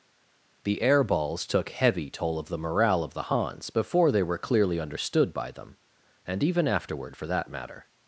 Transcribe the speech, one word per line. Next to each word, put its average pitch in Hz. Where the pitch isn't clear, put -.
The 104
air 139
balls 85
took -
heavy 90
toll 82
of 76
the 85
morale 87
of 71
the 73
Hans 113
before 165
they 104
were 85
clearly 98
understood 80
by 62
them, -
and 95
even 170
afterward 73
for 78
that 87
matter. 65